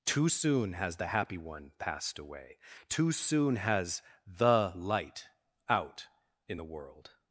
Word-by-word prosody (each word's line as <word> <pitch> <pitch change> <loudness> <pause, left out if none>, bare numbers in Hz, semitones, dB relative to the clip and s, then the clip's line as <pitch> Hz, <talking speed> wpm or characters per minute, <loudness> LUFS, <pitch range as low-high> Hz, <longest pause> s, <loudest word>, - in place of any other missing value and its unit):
Too 155 +3 +4
soon 145 - +2
has 90 -2 -4
the - - -4
Happy 100 -3 -1
One 75 -4 -13
passed - - -4
away! 75 -2 -15 0.3
Too 160 +1 +2
soon 145 -4 +2
has 100 -5 0 0.2
the 105 0 +4
Light 100 +4 -4 0.4
out - - 0 0.4
in 85 - -7
the 85 - -10
world!' 80 -1 -15
100 Hz, 140 wpm, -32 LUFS, 85-130 Hz, 0.4 s, Too